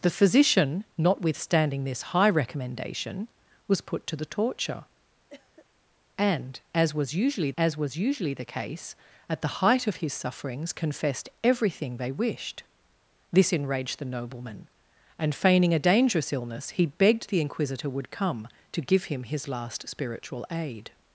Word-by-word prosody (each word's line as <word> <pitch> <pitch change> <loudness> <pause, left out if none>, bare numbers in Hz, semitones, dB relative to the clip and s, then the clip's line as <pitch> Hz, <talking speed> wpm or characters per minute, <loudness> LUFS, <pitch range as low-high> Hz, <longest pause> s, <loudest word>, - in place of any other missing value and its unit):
The 175 - +4
physician, 200 - +5
notwithstanding 160 -4 +2
this 130 -2 -4
high 190 +4 +4
recommendation, 145 - -3 0.4
was 195 -2 +3
put - - -7
to 160 - -3
the 155 0 -5
torture; 220 +9 -3 1.3
and, 165 -11 0
as 165 -1 +4
was 150 -2 -2
usually 190 - +1
as 165 -1 +2
was 150 -2 -4
usually 190 - -1
the 125 -2 -8
case, - - -8 0.3
at - - -3
the - - -3
height 250 +4 +5
of 210 - 0
his 155 -4 -3
sufferings 140 +5 -5
confessed 150 -4 -3
everything 205 - +1
they 125 0 -3
wished! 225 - -4 0.7
This 185 0 +6
enraged 135 -3 -1
the - - -5
nobleman, 120 -3 -9 0.5
and 155 -1 0
feigning 180 +1 +5
a 160 - +4
dangerous 180 - +4
illness 120 -3 -5
he 175 - +2
begged 200 +9 +4
the 185 -5 +2
inquisitor 145 -2 -3
would 135 -1 -6
come 145 - -3 0.2
to 170 - -2
give 190 +6 +2
him 135 -5 -5
his 145 +3 -5
last 120 -3 -6
spiritual 120 -1 -7
aid. 150 -10 -6
155 Hz, 150 wpm, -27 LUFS, 135-190 Hz, 1.3 s, This